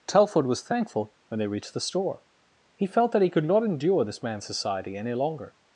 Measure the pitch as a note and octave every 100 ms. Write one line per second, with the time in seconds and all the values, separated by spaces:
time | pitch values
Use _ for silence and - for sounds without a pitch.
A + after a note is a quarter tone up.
0 | - F#3+ G#3 E3 C3+ A#2+ - A#3+ A3+ -
1 | G#2+ _ _ A3 G3+ G3+ - A#2+ - F3+
2 | F#3 - _ _ _ _ _ _ F#3+ A#3
3 | A#3 A3 F3+ - D#3 G#3 A3+ D3+ D3+ F3+
4 | G#2 - A#2+ G#2+ - G#2 G#2+ F#2+ F#2+ G2
5 | A#2 A#2+ D3 D#3 G#2 _ _